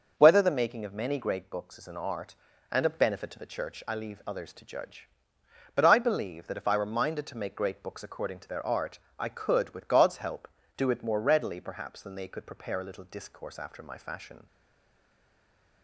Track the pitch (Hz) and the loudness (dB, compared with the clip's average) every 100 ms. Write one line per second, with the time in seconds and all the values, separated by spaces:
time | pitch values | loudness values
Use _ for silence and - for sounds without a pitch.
0 | _ _ 151 190 185 139 117 117 104 104 | _ _ 10 10 4 2 -2 -4 -8 -4
1 | 123 143 107 95 92 90 - - 92 87 | -2 -2 -2 -2 -4 -10 -10 -18 -12 -6
2 | 92 85 - - _ _ _ 123 151 - | -4 -4 -8 -18 _ _ _ 0 0 2
3 | 117 101 104 - 110 - 78 - - 110 | 0 2 -8 -10 -12 -6 -8 -8 -6 -6
4 | 110 101 - 95 82 - - 69 - - | -6 -8 -8 -8 -8 -14 -12 -10 -10 -16
5 | - _ _ _ _ - - - 156 226 | -20 _ _ _ _ -20 -6 4 6 8
6 | 233 180 98 82 - 98 101 104 104 113 | 6 0 -4 -8 -8 -4 2 2 0 -2
7 | 135 156 139 120 101 - 101 95 95 - | -2 -2 -8 -8 -8 -2 -2 -2 -12 -12
8 | 104 - 101 92 - 90 101 113 78 - | -14 -6 -6 -6 -8 -6 -2 -2 -2 -10
9 | _ - 117 - - 143 98 92 - 127 | _ -8 -8 -6 0 0 0 -8 2 6
10 | 170 - 90 78 - _ _ - 131 120 | 6 4 -8 -8 -14 _ _ -2 0 0
11 | 113 107 117 151 117 87 95 92 73 - | 0 0 4 2 2 -6 -8 -10 -12 -12
12 | 101 95 95 - - - - 95 92 92 | -12 -10 -8 -10 -12 -12 -6 -4 -6 -12
13 | 92 101 - - 73 - 76 - 78 65 | -12 -12 -14 -14 -14 -10 -12 -12 -14 -12
14 | - 82 - - - _ _ _ _ _ | -10 -10 -12 -18 -20 _ _ _ _ _
15 | _ _ _ _ _ _ _ _ | _ _ _ _ _ _ _ _